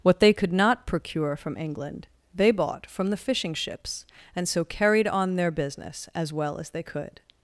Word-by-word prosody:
What 185 0 +6
they 210 0 +10
could 200 -3 -1
not 235 +7 +4
procure 155 -3 -2
from 150 0 -8
England 145 -2 -8 0.3
they 200 +5 +6
bought - - -2
from 190 -1 -3
the 210 - 0
fishing 225 -8 -1
ships 150 - -5 0.3
and 180 0 -2
so 170 -1 +2
carried 210 +4 +4
on 190 -2 +1
their 175 -1 +1
business 150 -2 -6
as 165 -2 -3
well 150 -1 -3
as 155 - -9
they 165 +2 -7
could. 145 -2 -10
175 Hz, 195 wpm, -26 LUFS, 155-200 Hz, 0.3 s, they